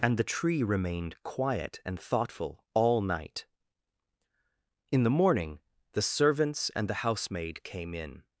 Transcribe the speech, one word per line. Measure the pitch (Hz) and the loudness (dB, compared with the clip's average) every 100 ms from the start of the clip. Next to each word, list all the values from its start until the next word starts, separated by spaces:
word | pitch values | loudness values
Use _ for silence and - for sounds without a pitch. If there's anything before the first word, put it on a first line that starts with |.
And | 120 113 | 2 2
the | |
tree | 113 - 165 165 | 0 0 0 0
remained | 107 98 90 87 85 - | 0 2 0 -2 -6 -8
quiet | - - 131 107 73 - | -10 -4 -2 -2 -4 -8
and | - 92 | -8 -8
thoughtful | - 120 120 - 76 - _ | -2 -2 -2 -4 -8 -8 _
all | 110 117 117 | 2 4 4
night. | 98 82 - - - _ _ _ _ _ _ _ _ _ _ _ _ _ _ | 0 -2 -4 -14 -16 _ _ _ _ _ _ _ _ _ _ _ _ _ _
In | 135 | 2
the | 117 | 4
morning | 147 190 123 78 78 _ _ _ | 6 4 4 0 -8 _ _ _
the | - | -2
servants | - - 147 147 151 147 - | -2 4 4 4 0 0 -4
and | - 104 | -2 -2
the | 101 | 0
housemaid | 117 110 - 90 82 78 | -2 -2 -4 -6 -6 -8
came | - 92 85 | -12 -10 -8
in. | 85 78 71 _ _ | -6 -8 -12 _ _